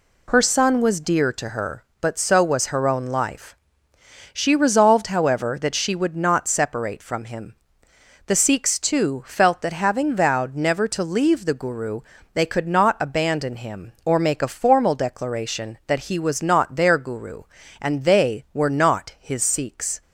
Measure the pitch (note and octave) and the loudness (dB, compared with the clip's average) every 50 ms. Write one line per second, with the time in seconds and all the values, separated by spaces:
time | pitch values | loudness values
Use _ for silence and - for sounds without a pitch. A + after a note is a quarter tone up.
0 | _ _ _ _ _ - - B3 A#3+ - - C4+ C4 C4 C4 B3 A#3 A3+ G3+ E3 | _ _ _ _ _ 2 2 4 4 4 2 2 2 4 2 2 2 0 0 0
1 | D3+ - E3+ D#3+ D3 B2+ - - B2+ A2 A2 A2+ G2+ F2 D2+ - _ _ _ _ | -2 0 0 2 2 0 -2 -4 -10 -8 -6 -6 -6 -6 -8 -12 _ _ _ _
2 | - D#3+ E3 - - - G3 F#3 F3+ D#3+ C#3+ B2+ - - C#3+ C3+ C3+ C3+ C3 C3 | -4 -4 -2 -2 0 2 4 4 4 4 0 -2 -2 -2 -2 0 0 0 0 0
3 | B2+ B2+ C3 C3 B2 G#2+ - - - - - _ _ _ _ _ _ _ _ _ | -4 -4 -2 -2 -2 -4 -6 -14 -20 -20 -20 _ _ _ _ _ _ _ _ _
4 | _ - - - - - _ - - C#4 D4 D4 D4 C4+ G#3 A3 G#3+ G#3+ A3 A3+ | _ -20 -20 -20 -20 -16 _ -4 0 0 2 2 2 2 4 6 6 6 6 4
5 | G#3+ - F#3+ F3+ D#3+ C#3+ B2+ A#2+ B2+ A#2 B2+ C#3 D3+ D3 - - - - F#3+ F3 | 2 -2 -2 0 2 2 2 0 0 -4 -4 -2 -4 -4 -4 -4 -4 -4 -2 -2
6 | F#3 F3+ D#3+ E3 E3+ F3 F3 - - - - - D3 - - A#2+ A#2 G#2+ G2+ - | -4 -4 -4 -2 0 0 0 0 0 -2 -2 -2 -2 -2 -2 -6 -6 -6 -8 -10
7 | - - B2 A2+ A2+ A2+ A#2+ A2+ G#2+ A2 - _ _ _ _ _ _ _ _ _ | -10 -8 -8 -8 -8 -10 -12 -12 -12 -14 -18 _ _ _ _ _ _ _ _ _
8 | _ _ _ _ _ - G3 - - - C#4 C4 - - - - - - D4+ C#4+ | _ _ _ _ _ -2 0 0 2 2 2 0 0 -4 -4 -2 -4 -2 0 0
9 | G#3 C#3+ C#3 B2+ - - - - F#3+ F3+ F3 _ - E3 E3 D#3+ G3+ G3 G3+ B3 | 0 0 -2 -6 -10 -10 2 4 4 4 4 _ -6 -6 -4 0 -2 0 0 0
10 | D4 D4+ B3+ F#3+ E3+ D3 C3 B2+ B2+ B2+ C3+ D3 D3+ E3 E3 F3+ G#3+ A3 - - | -2 -2 2 2 2 2 2 0 -2 -4 -4 -2 -2 0 0 0 -2 -4 -2 -4
11 | F3+ D#3+ E3+ A3+ C#4 D#4+ E4 B3 G3+ D#3+ C#3+ B2+ - B2 B2 A2+ A2+ A2 G#2+ A#2 | -4 -2 0 0 2 2 2 0 0 -4 -4 -4 -6 -8 -6 -6 -4 -4 -6 -6
12 | _ _ - - - _ _ E3 E3 D#3+ - F3+ E3 E3+ F3 F#3 G3 A3+ - - | _ _ -20 -20 -20 _ _ -2 -2 0 0 -4 -2 0 2 4 4 4 2 0
13 | D3+ C#3 C3+ D#3+ D#3 E3 D#3+ D#3 C3+ B2+ A#2+ A#2 A#2+ A#2 G#2+ G2 F2+ A2+ _ _ | -4 -2 -2 -2 0 0 -2 -2 -4 -6 -8 -8 -10 -10 -10 -12 -14 -16 _ _
14 | _ E3 E3 E3 E3 D#3 D3+ - C#3 B2+ - - - A#3+ C4 C4+ B3 F#3 D3 C3 | _ 2 2 2 2 0 0 0 -4 -6 -4 -2 4 4 4 4 4 0 0 0
15 | C3+ B2 _ - - B2 A#2+ A#2 A2+ - - - A2+ A2 A2+ _ _ - D3+ C3+ | -2 -4 _ -6 -6 -4 -4 -4 -6 -6 -8 -8 -8 -10 -12 _ _ -4 -4 -4
16 | - - F#3+ E3+ D#3+ D#3+ C#3+ - E3 E3+ F3+ E3 B2+ - C3 D3 E3+ F3+ E3+ D3 | -2 -6 -6 -2 -2 -2 -2 -2 0 2 2 2 2 0 0 2 4 4 4 2
17 | B2+ C3 B2 A2+ A2 G2 D#2+ - - _ _ - - - - - - C#3+ D3 C#3 | 0 -8 -10 -10 -10 -12 -14 -14 -18 _ _ -20 -20 -20 -18 -8 -4 -4 -4 0
18 | C3+ E3+ F#3+ G#3 D#3 B2 A2 A2 - _ _ C#3 D3 C#3+ C#3 C#3+ D#3+ E3 B2+ F#2+ | 2 4 4 4 4 2 -2 -6 -12 _ _ -2 0 0 2 2 2 2 2 0
19 | - - - _ _ - C3+ B2 - - - - C3+ A#2 _ - - - - - | -4 -14 -20 _ _ -8 -4 -4 -2 -2 -2 -4 -6 -8 _ -10 -8 -8 -8 -10
20 | _ _ | _ _